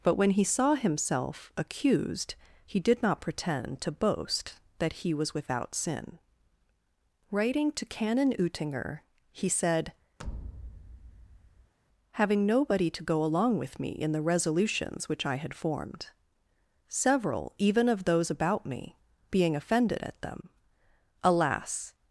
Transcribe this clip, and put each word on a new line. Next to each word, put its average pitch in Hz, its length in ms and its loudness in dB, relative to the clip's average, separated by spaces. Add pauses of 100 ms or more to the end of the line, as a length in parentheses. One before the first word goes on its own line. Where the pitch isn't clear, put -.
But 175 120 4
when 196 160 4
he 196 120 4
saw 269 320 2
himself 151 800 -2
accused, - 760 0 (300)
he - 140 -2
did 233 240 2
not 202 180 0
pretend 135 600 -4
to 165 100 -4
boast - 640 -2 (240)
that 165 140 0
he 170 200 -4
was 151 220 -2
without 131 420 -4
sin. - 440 -6 (1120)
Writing 262 420 2
to - 120 -6
canon 240 480 0
Utinger, 151 680 -2 (300)
he - 180 -4
said, 165 440 0 (2250)
"Having 208 320 4
nobody 202 440 4
to - 140 -8
go 156 200 2
along 180 340 2
with - 220 -6
me 139 120 -4
in 156 200 -2
the 151 100 0
resolutions 170 840 0
which - 180 -4
I 135 100 -2
had 151 180 -8
formed, - 540 -6 (800)
several 180 720 0
even 208 300 4
of 202 160 0
those 170 260 4
about 170 360 0
me, - 320 -8 (340)
being 170 240 4
offended 220 440 2
at - 220 -10
them, - 280 -10 (760)
alas! - 680 2 (160)